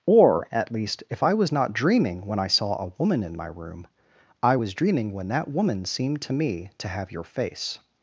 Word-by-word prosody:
"Or, - - +7
at - - -1
least, 110 -2 -4
if - - -8
I 195 - +5
was 205 -6 +2
not 140 -3 +1
dreaming 150 - +2
when 105 0 -3
I 95 - -1
saw 100 +1 +4
a 95 -3 -6
woman 110 - +1
in 85 -3 -9
my 85 0 -8
room, 85 +1 -13 0.6
I 125 +2 +6
was 110 -6 -1
dreaming 120 - 0
when 95 -1 -7
that 155 +5 -1
woman 140 - -1
seemed 130 +9 -2
to 130 - -4
me 100 - -2
to 105 - -6
have 95 0 -7
your 85 0 -9
face. - - -5
105 Hz, 215 wpm, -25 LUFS, 95-140 Hz, 0.6 s, Or